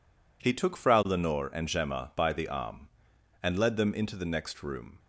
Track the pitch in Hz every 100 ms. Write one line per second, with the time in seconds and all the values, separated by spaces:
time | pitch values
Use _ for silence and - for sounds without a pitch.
0 | _ _ _ _ 127 127 185 180 131 113
1 | 95 92 85 73 69 80 80 87 76 67
2 | 65 - 80 76 78 69 57 50 - _
3 | _ _ _ _ 90 90 117 110 104 101
4 | 107 101 87 80 - - 73 65 58 -